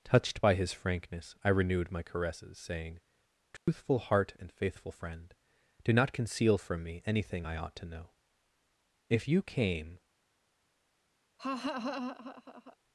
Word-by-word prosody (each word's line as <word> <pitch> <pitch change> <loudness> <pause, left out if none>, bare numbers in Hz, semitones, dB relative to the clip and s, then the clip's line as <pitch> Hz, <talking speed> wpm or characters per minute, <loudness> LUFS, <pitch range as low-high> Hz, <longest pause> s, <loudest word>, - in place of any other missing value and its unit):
Touched 125 -2 +4
by 105 -4 +7
his 95 0 0
frankness 85 -2 -5
I 100 - +4
renewed 90 -3 +3
my 85 -2 -5
caresses, 85 0 -5
saying, 85 0 -8 0.5
"Truthful 145 -5 0
heart 100 -1 +3
and 90 - -13
faithful 95 0 -5
friend, 85 +1 -12 0.5
do 115 - +4
not 120 +4 +6
conceal 110 -2 +4
from 85 -2 -5
me 85 +1 -10
anything 105 -5 -1
I 80 0 -5
ought 85 +1 -8
to 95 - -10
know. 85 0 -13 1.0
If 115 +2 +2
you 175 +7 +5
came 90 - -1
90 Hz, 125 wpm, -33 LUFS, 85-110 Hz, 1.0 s, by